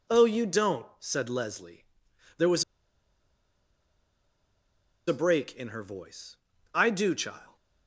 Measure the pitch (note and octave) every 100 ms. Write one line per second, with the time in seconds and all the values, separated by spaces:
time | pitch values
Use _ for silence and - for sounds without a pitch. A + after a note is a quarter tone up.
0 | _ A#3 A#3 A3 A3 F#3+ G#3+ C3 - _
1 | - C#3+ A#2+ B2 A2 G2 F2 F2 _ _
2 | _ _ - - E3+ E3+ - _ _ _
3 | _ _ _ _ _ _ _ _ _ _
4 | _ _ _ _ _ _ _ _ _ _
5 | - C3 E3+ D#3+ B2+ - A#2+ A2 G2 F#2+
6 | D#2+ - - - _ _ _ E3 A3 F#3+
7 | G#3 D3+ G#2+ - - _ _ _